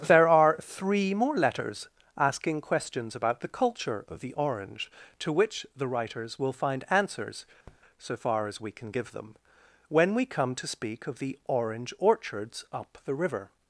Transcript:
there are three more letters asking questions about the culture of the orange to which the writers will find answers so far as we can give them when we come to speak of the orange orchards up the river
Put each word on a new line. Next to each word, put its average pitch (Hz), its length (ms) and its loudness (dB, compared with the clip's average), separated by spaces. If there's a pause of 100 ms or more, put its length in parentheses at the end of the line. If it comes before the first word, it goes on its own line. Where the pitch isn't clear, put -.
there 165 200 10
are 156 320 8
three 196 540 -2
more 254 240 0
letters 117 500 -2 (300)
asking 147 440 0
questions 123 540 -4
about 117 260 0
the - 60 -6
culture 233 600 -2
of 160 100 -12
the 127 140 -10
orange 110 560 -4 (300)
to - 120 -4
which 190 360 0 (100)
the 135 100 -2
writers 117 520 -6
will 131 140 0
find 135 360 -2
answers 185 560 0 (540)
so - 160 -6
far 110 340 0
as 104 140 -10
we 107 100 -8
can 110 200 -12
give 117 220 -4
them 107 220 -12 (540)
when 170 240 6
we 254 140 0
come 127 280 0
to - 120 -10
speak - 400 -8
of 135 100 -8
the 135 280 -8
orange 117 540 -2
orchards 120 720 0
up - 340 -12
the 139 100 -4
river 135 340 -4 (200)